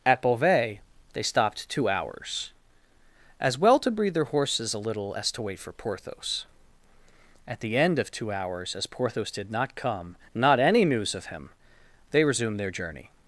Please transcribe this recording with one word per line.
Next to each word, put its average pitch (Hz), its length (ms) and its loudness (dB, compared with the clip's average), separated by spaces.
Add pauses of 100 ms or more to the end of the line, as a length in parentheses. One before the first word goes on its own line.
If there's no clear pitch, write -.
At 127 160 6
Beauvais 120 580 2 (340)
they 117 80 -6
stopped - 480 0
two 127 180 0
hours, 82 640 -4 (880)
as 127 200 0
well 226 200 8
to 254 120 0
breathe 208 240 0
their 156 100 2
horses 135 480 -2
a 110 60 -4
little 104 360 -4
as - 180 -4
to - 80 -8
wait 98 180 -6
for 90 140 -12
Porthos. - 720 -8 (1000)
At 120 140 -10
the 110 140 -4
end 156 240 4
of 104 120 -2
two 110 200 -6
hours, 90 460 -6
as 98 100 -6
Porthos 117 440 -4
did 101 200 -10
not 117 240 -4
come, 90 400 -6 (180)
not 127 260 6
any 196 260 6
news 117 300 0
of 110 100 -8
him, 73 240 -14 (600)
they 151 120 4
resumed 113 360 0
their 98 120 -2
journey. 82 400 -10 (160)